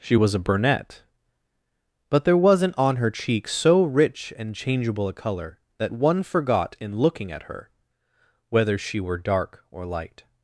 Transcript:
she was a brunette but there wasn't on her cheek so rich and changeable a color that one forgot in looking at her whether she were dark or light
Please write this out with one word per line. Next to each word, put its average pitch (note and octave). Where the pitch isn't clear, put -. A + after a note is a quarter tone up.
she -
was G#2
a G2+
brunette G2+
but C#3+
there F3
wasn't F#3
on C3+
her A#2+
cheek -
so F3+
rich C#3+
and G#2+
changeable A2+
a F#2
color F2
that G#2+
one D#3
forgot B2
in G#2
looking A2+
at D2+
her -
whether G#2+
she -
were F2+
dark F#2+
or F2+
light E2+